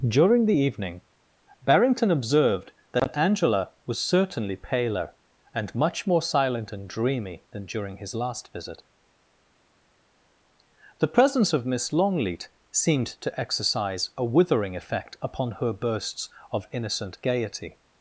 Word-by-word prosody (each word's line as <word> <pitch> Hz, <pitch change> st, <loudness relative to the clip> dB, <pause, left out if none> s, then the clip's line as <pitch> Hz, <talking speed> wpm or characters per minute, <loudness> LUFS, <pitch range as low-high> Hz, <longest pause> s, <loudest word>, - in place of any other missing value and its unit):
During 195 Hz, -, +6 dB
the 215 Hz, -, +5 dB
evening 100 Hz, -11 st, -1 dB, 0.6 s
Barrington 245 Hz, -4 st, +5 dB
observed 135 Hz, -, +2 dB, 0.2 s
that 130 Hz, +3 st, 0 dB
Angela 165 Hz, -, +2 dB
was 120 Hz, -2 st, -3 dB
certainly 150 Hz, -, +1 dB
paler, 120 Hz, -2 st, -2 dB, 0.4 s
and 110 Hz, -2 st, -5 dB
much 160 Hz, -, 0 dB
more 170 Hz, -3 st, +4 dB
silent 130 Hz, -9 st, 0 dB
and 100 Hz, -1 st, -10 dB
dreamy 115 Hz, -5 st, -3 dB
than 100 Hz, -2 st, -10 dB
during 100 Hz, 0 st, -6 dB
his 100 Hz, +1 st, -9 dB
last 120 Hz, +1 st, -5 dB
visit. -, -, -10 dB, 2.2 s
The -, -, +3 dB
presence 245 Hz, -, +4 dB
of 130 Hz, -5 st, +1 dB
Miss 125 Hz, 0 st, -1 dB
Longleat 155 Hz, -, 0 dB, 0.2 s
seemed 140 Hz, -8 st, +2 dB
to -, -, -7 dB
exercise 95 Hz, -3 st, 0 dB
a 125 Hz, -, -2 dB
withering 115 Hz, -, +3 dB
effect 85 Hz, -2 st, -6 dB
upon 125 Hz, -3 st, -4 dB
her 115 Hz, +4 st, -2 dB
bursts 110 Hz, 0 st, -4 dB, 0.2 s
of -, -, -4 dB
innocent 105 Hz, -5 st, -4 dB
gaiety. 125 Hz, -5 st, -3 dB
125 Hz, 125 wpm, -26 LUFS, 105-160 Hz, 2.2 s, During